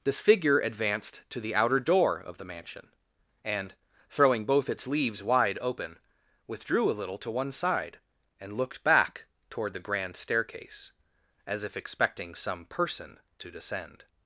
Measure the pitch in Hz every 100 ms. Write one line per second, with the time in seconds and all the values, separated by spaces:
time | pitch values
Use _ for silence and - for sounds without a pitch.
0 | 135 127 - 214 156 143 113 107 107 104
1 | - - _ 123 107 101 117 135 127 185
2 | 135 85 90 90 90 85 85 - - _
3 | _ _ _ _ 110 104 95 - _ _
4 | _ - 139 117 107 139 131 113 - 147
5 | 127 101 101 127 107 98 127 - 85 82
6 | _ _ _ _ - 110 - 190 208 104
7 | 92 98 120 117 139 131 180 123 82 -
8 | _ _ _ _ 98 104 131 - 151 156
9 | - - - _ _ - 104 92 90 101
10 | 92 90 - 117 110 - - - - _
11 | _ _ _ _ - 104 104 101 - -
12 | - - 87 82 - 87 87 - 170 -
13 | 78 - _ _ 87 82 - 98 80 76
14 | - _